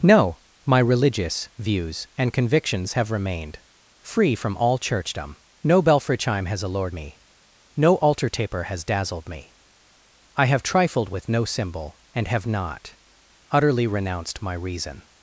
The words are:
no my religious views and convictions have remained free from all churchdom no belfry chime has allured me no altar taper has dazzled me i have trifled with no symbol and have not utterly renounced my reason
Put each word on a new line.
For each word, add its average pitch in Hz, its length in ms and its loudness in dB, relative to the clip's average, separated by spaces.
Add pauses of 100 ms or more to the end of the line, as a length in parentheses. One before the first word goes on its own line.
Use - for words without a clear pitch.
no 165 360 6 (260)
my 127 140 4
religious 120 680 2 (100)
views 92 480 -2 (100)
and 123 160 0
convictions 120 600 0
have 110 180 -2
remained 90 480 -4 (420)
free 185 340 2
from 101 220 -4
all 120 220 2
churchdom 78 580 -6 (260)
no 175 180 4
belfry 147 360 4
chime 98 300 -2
has 95 160 -4
allured 92 320 -4
me 78 280 -12 (540)
no 160 220 4
altar 147 320 2
taper 98 360 -4
has 87 200 -8
dazzled 92 420 -2
me 80 280 -14 (840)
i 139 80 4
have 127 180 2
trifled 147 460 0
with 95 180 -6
no 117 160 0
symbol 85 540 -6 (180)
and 113 140 -2
have 117 180 -2
not 95 480 -6 (560)
utterly 143 360 2
renounced 95 540 -4
my 95 120 -4
reason 87 500 -8 (200)